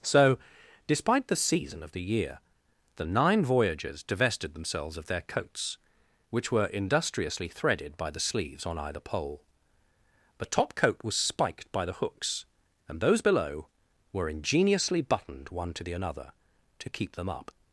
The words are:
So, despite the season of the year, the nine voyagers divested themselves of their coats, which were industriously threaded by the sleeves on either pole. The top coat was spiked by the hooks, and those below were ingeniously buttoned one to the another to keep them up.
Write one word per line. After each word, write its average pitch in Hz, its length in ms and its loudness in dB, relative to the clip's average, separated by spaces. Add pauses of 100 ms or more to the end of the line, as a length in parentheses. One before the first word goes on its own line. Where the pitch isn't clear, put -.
So, 135 380 6 (480)
despite 240 400 2
the 190 80 0
season 85 480 -2
of 78 80 -14
the 90 100 -6
year, 90 380 0 (560)
the 82 100 -4
nine 151 400 4
voyagers 107 580 0
divested 95 500 0
themselves 80 440 -6
of 80 100 -10
their 87 140 -2
coats, - 560 -6 (520)
which 117 220 -4
were 104 160 4
industriously 101 800 -2
threaded 82 500 -2
by 80 120 -4
the 76 100 -8
sleeves - 460 -4
on 82 140 -4
either 73 200 -8
pole. 73 440 -6 (920)
The - 80 -8
top - 300 0
coat 117 280 4
was 110 120 -2
spiked - 560 -2
by 92 140 0
the 90 80 -4
hooks, - 520 -6 (420)
and 82 120 -10
those 180 220 4
below 80 480 0 (460)
were 90 160 -2
ingeniously 101 720 2
buttoned 69 480 -2
one 87 240 -4
to - 100 -10
the 87 100 -6
another 85 380 -6 (480)
to - 100 -12
keep - 260 -6
them 90 140 -6
up. 73 220 -8 (220)